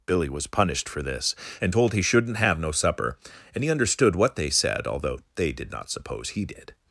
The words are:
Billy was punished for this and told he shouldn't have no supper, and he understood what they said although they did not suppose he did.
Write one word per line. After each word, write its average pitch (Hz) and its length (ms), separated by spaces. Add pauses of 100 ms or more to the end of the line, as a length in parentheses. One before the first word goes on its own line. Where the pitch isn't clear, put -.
Billy 87 240
was 71 180
punished 85 420
for - 120
this 69 340 (260)
and 92 120
told 110 220
he 104 80
shouldn't 117 360
have 87 220
no 78 120
supper, 60 480 (360)
and 131 80
he 151 80
understood 123 440
what 113 200
they 73 140
said - 380
although 67 320 (160)
they 80 180
did 55 180
not 50 200
suppose - 400
he 104 140
did. - 280 (180)